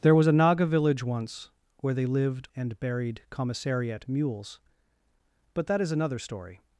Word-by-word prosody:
There 155 Hz, 0 st, +8 dB
was 160 Hz, 0 st, +7 dB
a 160 Hz, -, +7 dB
Naga 165 Hz, +3 st, +6 dB
village 150 Hz, -5 st, +2 dB
once, 120 Hz, -2 st, -6 dB, 0.3 s
where 135 Hz, -1 st, 0 dB
they 130 Hz, 0 st, -1 dB
lived 135 Hz, 0 st, -1 dB
AND 125 Hz, -5 st, -6 dB
buried 120 Hz, -3 st, -4 dB
Commissariat 125 Hz, -2 st, -4 dB
mules... 130 Hz, -7 st, -3 dB, 0.9 s
But 170 Hz, -2 st, -3 dB
that 200 Hz, 0 st, +1 dB
is 180 Hz, -5 st, -1 dB
another 155 Hz, -6 st, -1 dB
story. 95 Hz, -5 st, -11 dB
130 Hz, 160 wpm, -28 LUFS, 120-155 Hz, 0.9 s, There